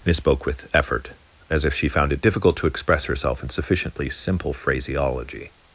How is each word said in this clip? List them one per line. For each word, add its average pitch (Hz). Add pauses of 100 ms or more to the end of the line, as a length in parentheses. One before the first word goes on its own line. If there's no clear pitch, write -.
Miss 85
Spoke 69
with -
effort, - (380)
as 76
if 69
she -
found 71
it 67
difficult 95
to 85
express -
herself -
in 65
sufficiently -
simple 87
phraseology. 65 (240)